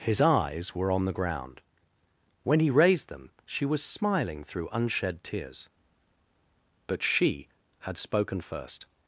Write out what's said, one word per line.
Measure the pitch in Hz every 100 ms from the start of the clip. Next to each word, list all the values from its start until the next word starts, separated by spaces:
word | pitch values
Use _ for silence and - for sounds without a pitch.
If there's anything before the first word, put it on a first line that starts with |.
His | - 107
eyes | 156 135 73 76 90
were | 90 95
on | 95
the | 95
ground. | 87 90 78 65 65 _ _ _ _ _ _ _ _
When | - 156
he | 156
raised | 131 180 180 -
them | 69 67 _
she | - -
was | 139 151
smiling | - - 208 190 101 76
through | 73 90 82
unshed | 113 117 - 95 82
tears. | - 101 67 65 - _ _ _ _ _ _ _ _ _ _ _ -
But | 92
she | - - 175 73 - _ _ _
had | - 92
spoken | - 107 104 95
first. | - 78 64 - - _